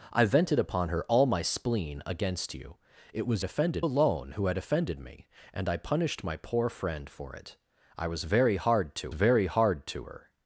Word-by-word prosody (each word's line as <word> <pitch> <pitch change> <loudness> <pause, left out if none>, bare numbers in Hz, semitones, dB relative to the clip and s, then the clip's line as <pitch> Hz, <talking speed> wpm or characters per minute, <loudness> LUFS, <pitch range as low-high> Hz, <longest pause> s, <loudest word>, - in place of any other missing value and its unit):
I 120 0 +5
vented 150 - +3
upon 90 -2 0
her 85 0 -2
all 120 +4 +5
my 125 - +1
spleen 85 - -2
against 90 0 -3
you; - - -14 0.4
it - - -4
was 110 -5 0
offended 155 - -1
alone 150 -1 +2
who 100 -2 -3
had 90 0 0
offended 150 - -1
me, 65 -2 -17 0.3
and 95 0 -5
I 85 - +1
punished 150 - -2
my 80 -4 -4
poor 120 +8 -1
friend 80 -9 -6
for - - -13
it. - - -16 0.4
I 85 - -3
was 85 0 -4
very 110 +3 +4
hard 105 -9 +1
to - - -6
very 105 +3 +4
hard 95 -6 +2
to - - -7
her!" - - -17
105 Hz, 195 wpm, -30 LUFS, 85-125 Hz, 0.4 s, I